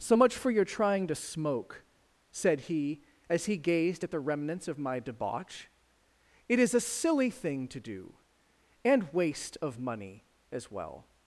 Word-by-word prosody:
"So 230 - +6
much 245 0 +7
for 255 +2 0
your 215 -5 +5
trying 195 -1 +1
to 155 - 0
smoke!" 155 -3 -4 0.5
said 145 - +2
he 150 -1 -3 0.3
as 170 +1 +1
he 210 -1 +1
gazed 170 +2 +1
at 180 - -5
the 160 - -2
remnants 150 +4 -3
of 160 -3 -5
my 130 -3 -3
debauch. 125 -1 -7 0.8
"It 245 +1 +4
is 245 0 +5
a - - +8
silly 250 +2 +2
thing 140 -9 -5
to 135 - -11
do, 100 -6 -13 0.6
and 245 -7 +4
waste 170 -5 -1
of 140 -7 -5
money 110 -5 -8 0.3
as - - -8
well. - - -11
165 Hz, 165 wpm, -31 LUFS, 145-215 Hz, 0.8 s, a